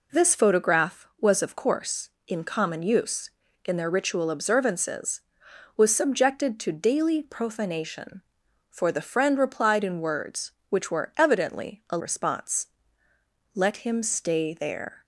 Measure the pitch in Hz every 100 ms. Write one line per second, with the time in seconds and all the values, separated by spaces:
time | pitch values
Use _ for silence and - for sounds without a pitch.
0 | _ 294 349 - 214 180 175 165 160 -
1 | - _ 208 190 156 - 254 - - -
2 | - _ - 175 165 - 185 160 170 226
3 | - - - _ _ _ - 175 165 185
4 | - 185 165 151 165 240 254 175 - -
5 | - - _ _ - - - - 220 -
6 | 330 254 262 269 277 220 - 156 220 285
7 | 320 311 294 - 233 220 202 160 160 -
8 | - 190 _ _ _ _ _ - 170 151
9 | - 240 285 277 262 - 220 214 196 175
10 | 160 151 - - - _ _ 190 - 165
11 | - - 311 214 160 - - - _ 170
12 | 170 - 165 - - - - _ _ _
13 | _ _ _ _ _ 202 190 214 240 233
14 | 220 - - 160 156 165 147 87 - -